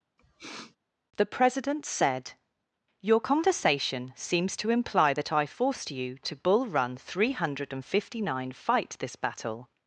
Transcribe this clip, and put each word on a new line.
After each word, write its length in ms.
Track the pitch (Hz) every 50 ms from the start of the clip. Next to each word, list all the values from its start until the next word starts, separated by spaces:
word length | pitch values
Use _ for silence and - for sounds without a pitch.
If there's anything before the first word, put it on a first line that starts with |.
| _ _ _ _ _ _ _ _ - - - - - - _ _ _ _ _ _ _ _ _
The 80 | - 208
President 600 | - - - 254 254 - 269 240 269 294 311 -
said, 480 | - - - 165 139 131 131 127 - - _ _ _ _ _ _ _ _ _ _ _ _ _
"Your 200 | - 196 226 226
conversation 920 | 226 - 277 311 330 381 349 - - 170 143 139 - - 143 123 123 131 -
seems 420 | - - - - 170 180 196 -
to 120 | - - 214
imply 440 | 226 240 240 - - 190 160 147
that 200 | 139 147 143 -
I 140 | 156 151 147
forced 440 | 143 - - 240 269 262 - - -
you 280 | 147 131 127 127 127 139
to 180 | _ - 160
BULL 300 | 139 _ 180 196 233 269
RUN 320 | 226 160 143 123 123 127 123
three 340 | - - - 175 214 254
hundred 420 | 269 - 180 151 139 139 143 _ 135 135
fifty 380 | 131 - - 208 - - - 226
nine 320 | 214 170 131 127 127 127
fight 460 | 127 - - - 247 240 170 - - _
this 160 | 131 123 -
battle." 540 | _ - 120 - - - 117 110 117 127 _ _ _ _